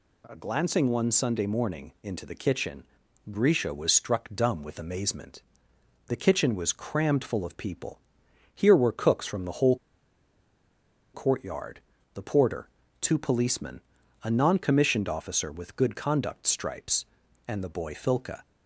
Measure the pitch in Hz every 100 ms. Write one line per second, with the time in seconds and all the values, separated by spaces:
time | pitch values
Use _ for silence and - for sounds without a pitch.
0 | _ _ - 85 98 120 170 196 131 120
1 | 117 117 123 113 101 117 117 80 - _
2 | 101 92 - 85 - 127 - 69 - _
3 | _ _ - 101 131 165 82 71 82 -
4 | - 117 - 95 117 87 76 - 82 90
5 | 101 - - - _ _ _ _ _ _
6 | _ 120 - 185 139 98 85 - - 151
7 | 156 139 - 110 85 - 101 85 60 -
8 | _ _ _ _ _ - 202 175 123 -
9 | 160 - - 101 90 - 131 123 _ _
10 | _ _ _ _ _ _ _ _ _ _
11 | _ - 135 131 95 73 55 - _ _
12 | _ - - 147 123 - - _ _ _
13 | - 156 - 120 123 - 65 65 _ _
14 | _ _ 110 113 147 190 - 139 143 107
15 | 90 78 - - 76 78 87 - 123 -
16 | 143 147 - - - - 80 65 - -
17 | - _ _ _ - 104 92 87 80 -
18 | - 127 - 76 _ _